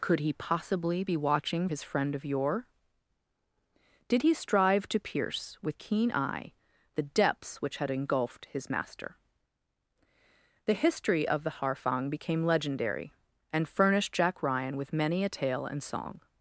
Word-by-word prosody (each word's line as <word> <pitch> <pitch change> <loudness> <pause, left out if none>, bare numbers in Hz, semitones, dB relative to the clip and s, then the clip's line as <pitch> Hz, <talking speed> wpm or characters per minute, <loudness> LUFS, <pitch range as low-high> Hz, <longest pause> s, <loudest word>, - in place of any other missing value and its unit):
Could 170 -4 +3
he 150 0 0
possibly 170 +3 -1
be 185 -3 0
watching 150 +4 +1
his 150 -6 -3
friend 140 0 -1
of 140 - -6
yore? 145 - -1 1.4
Did 245 0 +3
he 320 - +7
strive 195 -8 +4
to 220 - +1
pierce, - - -4
with 155 -1 -4
keen 225 +3 +1
eye, - - -2 0.4
the 155 - 0
depths 175 +9 +1
which 145 - -4
had 145 -2 -2
engulfed 135 -2 -1
his - - -7
master? - - -5 1.5
The 215 - +5
history 250 - +2
of 150 -1 +1
the 160 -1 -4
Harfang 135 0 -1
became 165 +2 -1
legendary, 150 -5 0 0.4
and 160 0 +1
furnished 195 +3 +4
Jack 180 0 +2
Ryan 130 -1 0
with 140 0 -6
many 160 +4 +1
a - - +2
tale 135 -9 -2
and 145 0 -5
song. - - -7
155 Hz, 150 wpm, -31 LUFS, 140-190 Hz, 1.5 s, he